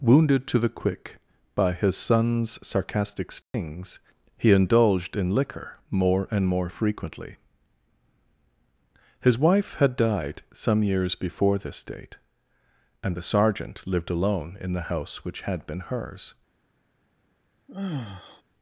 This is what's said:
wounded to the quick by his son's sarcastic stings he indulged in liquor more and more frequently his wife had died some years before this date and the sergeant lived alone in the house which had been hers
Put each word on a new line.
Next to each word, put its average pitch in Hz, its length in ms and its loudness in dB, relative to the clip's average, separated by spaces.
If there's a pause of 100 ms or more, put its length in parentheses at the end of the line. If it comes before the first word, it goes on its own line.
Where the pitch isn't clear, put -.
wounded 135 460 6
to - 100 0
the 113 120 2
quick - 500 -6 (340)
by 92 200 2
his 92 220 0
son's 117 680 0
sarcastic - 680 -4
stings 87 680 -8 (360)
he 113 160 6
indulged 98 640 4
in 90 140 0
liquor 101 480 -4 (140)
more 95 400 2
and 98 160 2
more 90 240 -2
frequently - 640 -4 (1900)
his 123 160 4
wife 180 380 2
had 131 200 2
died 98 460 0 (100)
some 107 300 2
years 95 320 2
before 98 460 0
this - 240 -8
date - 340 -14 (840)
and 92 120 -2
the 87 140 -6
sergeant 104 580 0
lived 90 240 -2
alone 90 520 -2
in 92 100 -4
the 87 160 -4
house - 380 -6
which - 180 -8
had 90 240 -6
been 82 140 -8
hers 113 560 -10 (2250)